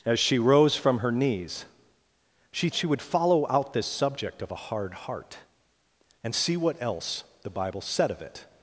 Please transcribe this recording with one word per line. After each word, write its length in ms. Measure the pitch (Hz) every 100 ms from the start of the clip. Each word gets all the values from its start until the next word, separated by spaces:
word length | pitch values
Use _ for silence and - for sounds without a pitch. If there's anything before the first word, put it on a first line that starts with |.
As 140 | 117 117
she 200 | - 131
rose 360 | 117 139 151
from 240 | - 139 123
her 120 | 123
knees, 540 | 120 139 101 85 - - _ _ _ _ _ _ _ _
she 180 | - 175
she 140 | - 170
would 140 | 139
follow 440 | - 175 170 170 139
out 260 | 135 135
this 140 | 120 -
subject 540 | - 139 135 101 -
of 100 | 95
a 120 | 90
hard 300 | - 110 98
heart, 440 | 92 - 110 - - - _ _ _ _ _ _ _
and 120 | 113
see 220 | - - 170
what 240 | 165 -
else 440 | 120 85 - - - _
the 80 | 98
Bible 300 | 95 95 95
said 300 | - - 151
of 120 | 85
it. 240 | 76 - - _